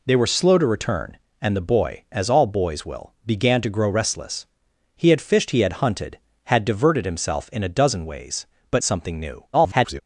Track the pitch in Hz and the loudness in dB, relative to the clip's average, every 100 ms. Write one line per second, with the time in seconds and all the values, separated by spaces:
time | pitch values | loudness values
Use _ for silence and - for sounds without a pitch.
0 | - 127 113 - 175 185 139 104 - 90 | 2 2 2 2 4 4 4 0 -2 -4
1 | 50 - _ _ 107 98 87 117 76 - | -6 -16 _ _ -2 -2 2 2 2 -6
2 | _ - 98 139 123 101 90 76 78 64 | _ -6 2 2 2 0 -2 -4 -10 -12
3 | - _ - 107 123 123 110 101 104 101 | -14 _ -6 0 2 2 0 -2 0 0
4 | 107 - 65 - - _ _ _ _ _ | -2 -6 -10 -12 -14 _ _ _ _ _
5 | 170 156 - 208 - 131 92 - 127 82 | 4 4 2 0 2 2 2 0 -2 -2
6 | 73 - _ _ - 120 107 104 151 151 | -8 -14 _ _ -2 0 0 2 2 2
7 | 92 82 - 73 - 110 95 87 139 95 | -4 -6 -4 -6 -6 -6 -4 2 0 0
8 | 80 71 - - - _ _ 127 - 90 | -8 -12 -10 -12 -12 _ _ -2 -2 -4
9 | 90 82 80 62 _ 147 156 127 120 - | -4 -8 -8 -12 _ 0 2 2 0 -4